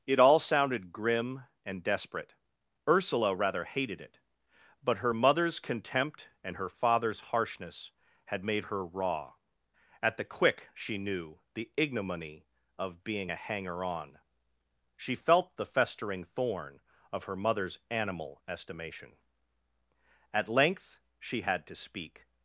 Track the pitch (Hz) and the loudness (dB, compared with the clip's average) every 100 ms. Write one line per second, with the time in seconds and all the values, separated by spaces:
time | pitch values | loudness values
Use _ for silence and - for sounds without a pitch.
0 | - 131 127 156 - 151 139 120 92 85 | 2 8 10 8 6 2 2 0 -6 -2
1 | 110 117 117 131 127 _ - 95 95 98 | 2 2 0 -8 -14 _ -8 -4 0 0
2 | - 82 - _ _ _ _ _ - 175 | -2 -10 -10 _ _ _ _ _ 2 2
3 | 185 131 107 92 98 90 85 139 131 87 | 4 2 2 2 0 0 -4 -6 -6 -8
4 | 78 _ _ _ _ _ - _ 127 104 | -12 _ _ _ _ _ -20 _ -2 0
5 | 120 113 127 151 170 - - 117 - 131 | 0 6 6 6 0 -2 -6 -6 -2 -2
6 | 147 - - _ 95 87 92 - 120 117 | -2 -6 -20 _ -12 -6 -8 0 2 4
7 | 113 101 - 117 113 - 87 - - _ | 2 -4 -2 -2 -2 -6 -12 -12 -16 _
8 | _ _ - 101 101 104 98 101 87 92 | _ _ -8 -6 -2 -2 -2 -6 -4 -2
9 | 92 80 69 - _ _ _ _ _ - | -2 -2 -6 -20 _ _ _ _ _ -2
10 | 113 - 104 - 165 - - - - 104 | -2 -2 -10 2 2 2 -16 -12 -8 -6
11 | 101 95 80 78 _ - 117 - 151 120 | -4 -4 -6 -16 _ -10 -6 -2 -2 -2
12 | 95 87 78 76 _ _ _ - 95 87 | -4 -6 -8 -16 _ _ _ -6 -6 -6
13 | - 104 90 85 - 104 92 87 92 85 | -6 -4 -4 -6 -6 -6 -4 -4 -4 -4
14 | 71 73 _ _ _ _ _ _ _ _ | -8 -18 _ _ _ _ _ _ _ _
15 | - 123 - 175 180 - 101 - 117 - | -8 -2 4 4 4 -8 -2 0 0 -2
16 | 104 95 85 - 123 92 71 71 _ _ | -6 -6 -6 -2 -2 -2 -8 -16 _ _
17 | _ 98 - 95 110 107 90 - _ 117 | _ -8 -6 -2 0 0 -2 -6 _ -2
18 | 104 87 76 69 - 87 - 85 80 - | -2 -4 -8 -12 -10 -10 -10 -10 -10 -12
19 | 65 _ _ _ _ _ _ _ _ _ | -18 _ _ _ _ _ _ _ _ _
20 | _ _ _ 107 98 120 151 185 - - | _ _ _ -2 2 4 4 2 -12 -20
21 | _ _ - 120 98 90 - 85 - 95 | _ _ -6 -4 -2 -2 -4 -14 -12 -12
22 | 80 - _ _ | -12 -16 _ _